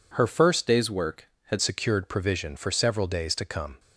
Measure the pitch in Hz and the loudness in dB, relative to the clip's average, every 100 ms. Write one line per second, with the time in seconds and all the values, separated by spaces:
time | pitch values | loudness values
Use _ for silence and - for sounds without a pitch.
0 | _ - 120 - 170 165 - 120 110 95 | _ 0 0 4 4 4 2 2 2 -2
1 | 80 - _ _ _ 104 - - - 101 | -4 -6 _ _ _ -2 -2 -2 0 0
2 | 92 104 92 90 80 73 98 - 120 107 | 0 -2 0 -2 -4 -6 -4 0 0 0
3 | 92 87 80 - - 87 76 67 _ | -2 -2 -4 -6 -4 -6 -6 -12 _